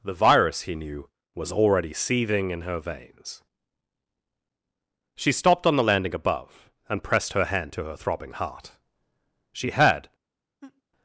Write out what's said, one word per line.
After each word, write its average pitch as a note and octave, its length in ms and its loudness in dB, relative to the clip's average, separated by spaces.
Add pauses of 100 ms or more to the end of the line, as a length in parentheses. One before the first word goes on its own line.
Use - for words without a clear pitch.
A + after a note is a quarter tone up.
The F#2+ 100 -8
virus, G#2 480 4
he F2+ 140 -8
knew, D2 320 -10 (280)
was D#2 160 -8
already F#2 420 4
seething G#2+ 580 -2
in E2+ 100 -6
her F2 180 -6
veins. - 640 -14 (1700)
She C#3+ 160 0
stopped F3 340 2
on D3+ 80 4
the C3+ 80 2
landing F#2+ 320 2
above D2+ 540 -6 (200)
and G2+ 140 -4
pressed - 300 -2
her F#2+ 120 2
hand F2+ 280 -4
to E2 100 -8
her D#2 140 -10
throbbing E2 360 -6
heart. - 400 -10 (800)
She - 180 -6
had G#2+ 380 2 (960)